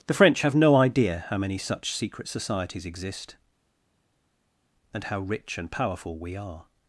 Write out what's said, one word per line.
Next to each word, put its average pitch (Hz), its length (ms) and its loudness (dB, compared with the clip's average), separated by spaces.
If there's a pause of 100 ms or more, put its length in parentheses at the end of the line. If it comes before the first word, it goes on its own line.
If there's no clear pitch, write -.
The 156 60 0
French 165 300 6
have 143 140 0
no 151 200 8
idea 117 540 4
how 104 80 -2
many 98 200 -2
such - 360 -6
secret - 360 -8
societies 95 560 -6
exist, 90 500 -10 (1600)
and 104 120 -8
how 101 160 -4
rich 98 380 -6
and 85 120 -8
powerful 90 480 -6
we 85 180 -8
are. 92 280 -12 (240)